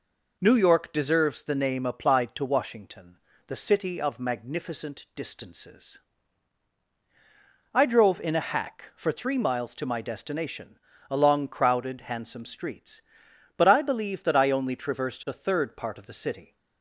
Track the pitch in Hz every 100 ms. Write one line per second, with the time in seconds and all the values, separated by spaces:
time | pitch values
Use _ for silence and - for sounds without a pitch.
0 | _ _ _ _ 196 247 180 165 - 151
1 | 139 165 151 127 - 139 139 131 127 -
2 | 151 131 120 - 139 135 - 110 95 -
3 | 87 90 _ _ _ 135 - 202 185 175
4 | 147 123 123 117 113 165 - 156 151 143
5 | - - - - 92 82 - - - -
6 | _ _ _ _ _ _ _ _ _ _
7 | _ _ _ _ _ _ _ 233 285 233
8 | 202 180 165 160 - 135 - - - _
9 | 165 151 254 269 151 123 120 - 135 120
10 | 113 113 - 151 160 - 80 _ _ _
11 | _ 139 147 147 139 - 127 127 123 127
12 | - 117 110 120 117 - 165 104 - -
13 | _ _ _ _ _ - 175 247 285 240
14 | 208 185 - 143 139 135 131 127 - 135
15 | 127 - - - - 185 131 - 117 104
16 | - - 139 101 - _ _ _